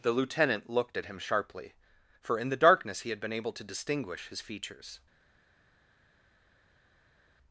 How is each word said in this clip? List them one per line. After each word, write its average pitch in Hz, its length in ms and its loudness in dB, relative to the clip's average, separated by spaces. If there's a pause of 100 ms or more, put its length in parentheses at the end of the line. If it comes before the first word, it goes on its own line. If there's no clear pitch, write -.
The 120 100 2
lieutenant 127 580 2
looked 120 280 0
at 90 100 -4
him 98 120 -12
sharply - 560 -4 (460)
for 113 180 -2
in 123 120 -4
the 131 60 0
darkness 156 440 6
he 120 100 -6
had 107 100 -4
been 107 120 -4
able 110 200 -4
to - 120 -12
distinguish 101 640 -6
his 95 120 -10
features. - 600 -12 (2500)